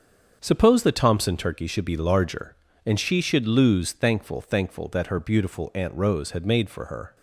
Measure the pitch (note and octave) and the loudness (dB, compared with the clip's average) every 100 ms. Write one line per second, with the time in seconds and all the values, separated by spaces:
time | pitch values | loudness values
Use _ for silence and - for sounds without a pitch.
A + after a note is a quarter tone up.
0 | _ _ _ _ - E3 A3+ B3 - - | _ _ _ _ -2 4 6 6 2 2
1 | B2 G#2+ - F2 F2 E2 E2+ - F2 D#2+ | 2 2 0 -4 -6 -6 -6 -4 -4 -2
2 | E2 F#2+ F2+ - - _ _ _ - G#2 | 2 2 2 -4 -14 _ _ _ -2 -2
3 | - F3+ - D#3 A2 A#2+ C3 F#2+ E2 - | 0 -2 2 0 2 4 4 4 0 -2
4 | A#2 G#2+ - - - G#2 F#2 - D#2+ F#2 | 0 0 -4 -10 -2 -2 -2 -6 -6 -4
5 | E2+ F#2 - A2 F#2+ - E2 G2 F2+ D2+ | -4 -6 0 0 0 -6 -8 -6 -6 -2
6 | G#2 E2+ C#2 F2 F#2 A#2 G#2 - - C2+ | -2 -2 -4 -6 -2 -2 -2 -8 -12 -12
7 | - _ | -14 _